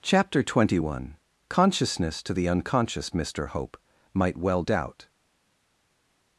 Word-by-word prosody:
CHAPTER 190 -6 +4
TWENTY 110 -7 +3
ONE. 75 -6 -5 0.3
CONSCIOUSNESS 135 - +2
TO 100 - -4
THE 90 -2 -1
UNCONSCIOUS. 110 +7 0
Mister - - -3
Hope - - -8 0.4
might 90 -3 +1
well 90 0 +1
doubt. 85 - -2
95 Hz, 115 wpm, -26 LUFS, 85-130 Hz, 0.4 s, CHAPTER